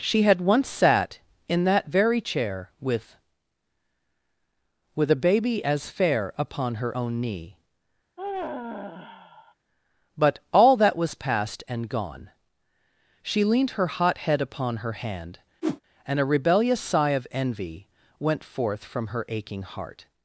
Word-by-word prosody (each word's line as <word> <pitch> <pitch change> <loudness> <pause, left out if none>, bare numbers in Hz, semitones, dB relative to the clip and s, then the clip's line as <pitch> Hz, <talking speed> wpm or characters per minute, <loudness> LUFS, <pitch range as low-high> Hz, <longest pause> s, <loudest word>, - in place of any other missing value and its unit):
She 220 -1 +3
had 200 -3 +6
once 210 +9 +4
sat - - +3 0.3
in 175 +1 +1
that 195 +2 +3
very 220 +9 +3
chair, 95 - -4
with 120 -4 -4 1.8
with 150 0 +1
a 150 -1 +2
baby 220 +4 +2
as 145 0 -2
fair 175 -7 0
upon 130 -4 -3
her 120 +2 -5
own 120 -1 -3
knee; 100 -7 -7 2.6
but 150 -2 +3
all 245 +8 +9
that 210 -2 +5
was 165 -2 -2
past 105 +1 -3
and 115 -2 -6
gone. 95 - -7 0.9
She 210 -1 +1
leaned 235 0 +1
her 185 - +3
hot 175 +1 +1
head 145 -3 0
upon 125 -3 -5
her 115 - -3
hand, 90 -6 -9 0.7
and 140 +1 -1
a 140 +2 +3
rebellious 210 - +3
sigh 145 -2 +2
of 130 - -4
envy 100 -9 -5 0.3
went 155 0 -1
forth 110 -4 -4
from 115 0 -6
her 115 +1 -5
aching 105 -3 -7
heart. 95 - -12
140 Hz, 135 wpm, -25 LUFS, 115-180 Hz, 2.6 s, all